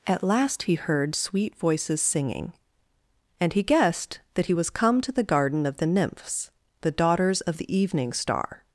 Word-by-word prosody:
At 185 -2 0
last 235 +9 +2
he 175 - +2
heard 150 -1 -1
sweet 200 +5 -1
voices 155 -1 0
singing; 140 -10 0 0.9
and 175 -2 +1
he 200 - +3
guessed 205 - +2
that 180 - -1
he 185 - +1
was 170 -2 +1
come 230 +3 +3
to 265 - -4
the 250 -2 0
garden 145 -4 +1
of 140 0 -3
the 160 - -1
Nymphs, 180 0 -1 0.3
the 160 - 0
daughters 170 +4 +2
of 170 -2 -3
the 190 - -3
Evening 165 -11 0
Star. - - -3
170 Hz, 180 wpm, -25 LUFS, 155-195 Hz, 0.9 s, he